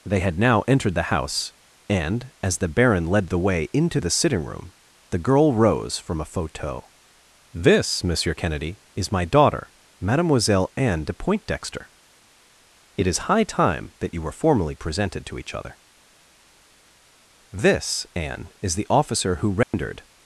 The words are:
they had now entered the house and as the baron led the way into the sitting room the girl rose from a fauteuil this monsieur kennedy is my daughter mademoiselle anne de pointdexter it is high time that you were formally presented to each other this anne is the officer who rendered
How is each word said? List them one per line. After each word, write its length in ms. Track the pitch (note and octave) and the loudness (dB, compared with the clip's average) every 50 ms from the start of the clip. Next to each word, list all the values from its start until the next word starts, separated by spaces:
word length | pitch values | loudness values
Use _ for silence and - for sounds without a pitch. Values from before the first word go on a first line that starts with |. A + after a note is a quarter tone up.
| _ | _
they 140 | - G2+ F#2+ | 0 0 0
had 200 | E2+ G2 D#2+ E2+ | 0 0 0 2
now 240 | A2+ B2+ A#2+ G#2 - | 4 4 4 4 4
entered 280 | - C3+ C3+ - G#2+ E2 | 2 2 2 2 0 0
the 160 | E2+ E2 - | 0 -2 0
house 420 | - D2 C2 - - - - - _ _ _ _ _ _ _ - | -2 -2 -2 -2 -4 -6 -6 -8 _ _ _ _ _ _ _ -2
and 420 | G#2 F#2 D2+ D2+ G#2 A#2+ B2+ - _ _ | -2 -2 0 -2 -4 -4 -6 -10 _ _
as 160 | - F#2+ - | -4 -4 -2
the 100 | - G2 | -2 -2
baron 380 | E2+ D2 A#2+ B2 B2+ G#2 F2 E2 | -2 2 4 4 4 4 2 2
led 220 | D#2+ G2 G#2+ F#2+ | 2 0 0 0
the 120 | D#2+ F#2+ F2 | 0 -2 0
way 280 | F2 G2 F#2 E2+ D2+ - - | 2 2 0 0 -2 -2 0
into 260 | C#3 E3 E3+ - C#3+ | 0 0 2 0 -2
the 100 | - E2+ | -2 0
sitting 340 | - - - E3+ B2+ F2 D2+ | 0 0 0 0 0 0 -2
room 300 | - - - F2 F2+ _ _ _ _ _ _ _ _ | -6 -10 -12 -14 -16 _ _ _ _ _ _ _ _
the 80 | - F2 | -4 -2
girl 340 | D#2 B2+ C3+ C#3 D#3 D#3 B2 | 2 4 4 6 6 6 6
rose 460 | G#2+ A2+ G#2 D#2+ A#1+ A1 - - - | 6 6 6 4 2 -2 -6 -8 -8
from 200 | - - E2+ D#2 | -6 -6 -4 -4
a 60 | D2+ | -4
fauteuil 680 | - - F#2+ E2 D#2 _ - - D2 B1+ B1 - _ _ _ _ _ _ _ _ _ _ _ _ _ - | -4 -6 -6 -6 -6 _ -8 -8 -8 -8 -8 -12 _ _ _ _ _ _ _ _ _ _ _ _ _ -10
this 500 | E2+ E2+ C#3+ G#3 G3+ - - - - - | 2 4 4 4 4 2 -2 -4 -2 0
monsieur 300 | F2+ E2 E2+ - F2 D#2+ | 0 0 0 0 -2 -2
kennedy 480 | - - E2+ D#2 C#2+ D2 D#2+ F#2+ - _ _ _ | -2 -2 -2 -2 -4 -6 -8 -8 -10 _ _ _
is 160 | - F#2+ - | -6 -4 -2
my 140 | G#2 F#2 F2 | -2 -2 0
daughter 480 | E2+ - D3 D3 A#2 - - - - _ _ _ _ _ _ | 2 4 4 4 4 2 -2 -10 -12 _ _ _ _ _ _
mademoiselle 720 | F#2 F#2+ A#2+ D3+ F3 E3+ C#3+ A#2+ - - G2+ F#2+ F#2 - _ | -2 -2 0 0 2 2 2 2 2 2 2 2 2 -2 _
anne 280 | - C3+ A#2+ F2+ D#2+ D2+ | -2 0 0 0 -2 -2
de 100 | - F2 | -6 -8
pointdexter 760 | _ - - G3+ - _ - D#2 - - - - - - - _ _ _ _ _ _ _ _ _ _ _ _ _ _ _ _ _ _ _ _ _ | _ -2 -2 -2 -2 _ -6 -8 -6 -8 -12 -12 -12 -14 -14 _ _ _ _ _ _ _ _ _ _ _ _ _ _ _ _ _ _ _ _ _
it 80 | - G2 | 0 0
is 240 | F#2 E2+ - - - | 0 0 0 0 0
high 140 | F#3 A3+ A3 | 2 2 2
time 500 | - - - E3 A2 D#2 A#1 G#1 - _ _ | 0 2 2 2 2 2 -2 -6 -12 _ _
that 140 | - F2+ - | -6 -6 -4
you 80 | E2+ | -6
were 100 | D#2+ D2+ | -6 -6
formally 440 | - - - G#2 D3+ G#2+ E2+ D2+ C#2 | -6 0 2 4 4 4 2 -2 -4
presented 500 | - - E2+ D2+ G2+ G#2 F2+ - - - | -6 -6 -4 -2 -2 -2 -2 -4 -8 -10
to 100 | - - | -10 -12
each 160 | B1 - - - | -12 -12 -10 -10
other 240 | G1+ - - - _ _ _ _ _ _ _ _ _ _ _ _ _ _ _ _ _ _ _ _ _ _ _ _ _ _ _ _ _ _ _ _ _ _ _ - | -10 -10 -12 -16 _ _ _ _ _ _ _ _ _ _ _ _ _ _ _ _ _ _ _ _ _ _ _ _ _ _ _ _ _ _ _ _ _ _ _ -6
this 540 | F#2 A2+ G3 F3+ - - - - - - - _ | 2 2 2 2 2 -2 -4 -6 -6 -8 -6 _
anne 360 | F2+ D#2+ C#2 B1+ - - - _ _ | -6 -6 -6 -8 -10 -12 -16 _ _
is 140 | - F#2+ E2+ | -4 -4 -2
the 120 | G2+ - - | -2 0 2
officer 480 | A2+ C3+ D3 - A#2 - - G2 F2 | 2 2 2 2 -2 -2 0 0 -2
who 140 | - - G#2+ | 0 0 -2
rendered 520 | F#2+ F#2 A#2+ _ - F2 C2+ G1+ G1+ - - _ _ _ _ | 2 0 0 _ 0 -4 -4 -6 -8 -12 -18 _ _ _ _